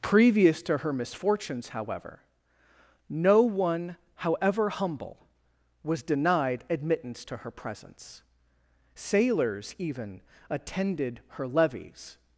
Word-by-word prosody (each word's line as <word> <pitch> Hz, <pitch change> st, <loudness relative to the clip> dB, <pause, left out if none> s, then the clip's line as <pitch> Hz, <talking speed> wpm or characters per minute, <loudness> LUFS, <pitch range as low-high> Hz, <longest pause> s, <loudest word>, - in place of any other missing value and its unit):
Previous 205 Hz, -7 st, +6 dB
to 165 Hz, -4 st, 0 dB
her 150 Hz, +3 st, -3 dB
misfortunes, 145 Hz, -, -2 dB
however, 110 Hz, -3 st, -8 dB, 0.9 s
no 195 Hz, +7 st, +6 dB
one, 175 Hz, -6 st, 0 dB, 0.2 s
however 195 Hz, +5 st, +1 dB
humble, 185 Hz, -, -6 dB, 0.6 s
was 160 Hz, +1 st, -3 dB
denied 145 Hz, -5 st, +1 dB
admittance 155 Hz, -7 st, -3 dB
to -, -, -9 dB
her -, -, -11 dB
presence; -, -, -13 dB, 0.7 s
sailors, 205 Hz, -, +1 dB
even, 125 Hz, -, -7 dB, 0.3 s
attended 145 Hz, -4 st, -3 dB
her 135 Hz, -, -7 dB
levees. 155 Hz, -, -1 dB
165 Hz, 95 wpm, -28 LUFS, 130-195 Hz, 0.9 s, Previous